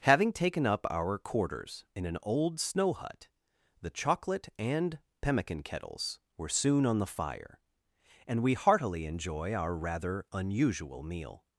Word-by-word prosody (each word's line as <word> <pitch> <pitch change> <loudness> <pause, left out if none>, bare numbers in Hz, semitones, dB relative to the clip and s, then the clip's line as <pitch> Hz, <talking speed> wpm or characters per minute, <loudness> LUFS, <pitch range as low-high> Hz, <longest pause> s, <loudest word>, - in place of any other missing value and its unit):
Having 205 +12 +8
taken 175 -5 +2
up 105 -3 +2
our 85 +5 -1
quarters - - -3
in 90 - -4
an 85 0 -4
old 155 +9 +1
snow 190 +3 +3
hut, - - -10 0.6
the - - -6
chocolate 185 +5 0
and 155 +9 0 0.2
pemmican 120 - 0
kettles - - -5 0.2
were - - -7
soon 140 -1 +5
on 110 -3 +3
the 100 - +1
fire, - - -7 0.7
and 115 -1 0
we 130 +1 +5
heartily 95 - +4
enjoy 80 +4 -4
our 85 -4 -1
rather 85 +3 -3
unusual 100 - 0
meal. 80 -1 -9
110 Hz, 145 wpm, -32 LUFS, -, 0.7 s, Having